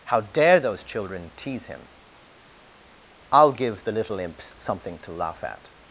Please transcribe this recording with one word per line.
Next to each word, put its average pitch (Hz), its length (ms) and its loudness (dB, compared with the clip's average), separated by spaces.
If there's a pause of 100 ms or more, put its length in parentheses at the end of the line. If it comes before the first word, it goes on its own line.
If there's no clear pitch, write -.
How 113 160 2
dare 156 380 4
those 117 240 -4
children 92 520 -8
tease 131 320 -8
him! 65 200 -16 (1500)
I'll 143 200 8
give 117 300 -4
the 113 80 -2
little 107 280 -4
imps 87 380 -10
something 92 420 -8
to - 140 -14
laugh 82 300 -6
at!" - 280 -12 (200)